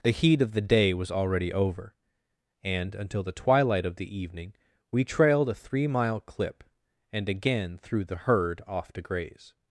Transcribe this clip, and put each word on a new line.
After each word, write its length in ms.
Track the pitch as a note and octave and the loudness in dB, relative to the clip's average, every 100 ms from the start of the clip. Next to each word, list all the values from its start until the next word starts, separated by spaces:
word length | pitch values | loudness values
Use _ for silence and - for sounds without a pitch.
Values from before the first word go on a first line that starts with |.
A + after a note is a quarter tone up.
The 80 | A#2 | 0
heat 300 | A2+ E3 D3+ | 4 4 4
of 120 | A#2 | 2
the 80 | G#2+ | 0
day 320 | G#2 A2+ G2 | 2 4 4
was 180 | F2+ F#2 | 2 -2
already 420 | F#2 F#2+ F#2 F2+ | 0 0 0 0
over, 420 | F#2 G2 F2+ - _ _ _ _ _ _ _ | 2 0 0 -12 _ _ _ _ _ _ _
and 320 | G2 F#2 F#2 | -4 -4 -4
until 260 | G2+ G2 G#2 | -6 -6 -4
the 100 | F#2 | -4
twilight 540 | - - C3+ C3 G2 | -2 4 4 4 2
of 120 | F2+ F2 | -2 -6
the 180 | F2+ | -8
evening, 400 | G2+ F2+ F2 F2+ - _ _ _ | -6 -8 -10 -14 -16 _ _ _
we 120 | B2 | -2
trailed 460 | C3 - D#3 D3 C3+ | -2 2 4 4 0
a 40 | |
three 340 | G#2 - C3+ D3 | -4 -4 -2 0
mile 320 | B2+ A#2 A2 | 0 0 -2
clip, 440 | - - F2 - - _ _ _ _ | -8 -6 -6 -6 -20 _ _ _ _
and 180 | G#2+ G2+ | -6 -4
again 480 | G2 B2+ A#2+ F2+ F2+ | -2 -2 -2 -4 -10
threw 260 | - A2 | -4 -4
the 140 | F#2+ F2 | -4 -6
herd 440 | - A2 F2 E2+ | 2 2 2 -4
off 260 | - F#2+ - | -6 -6 -6
to 80 | - | -12
graze. 520 | F2 F#2 E2+ - - _ _ | -6 -6 -6 -14 -20 _ _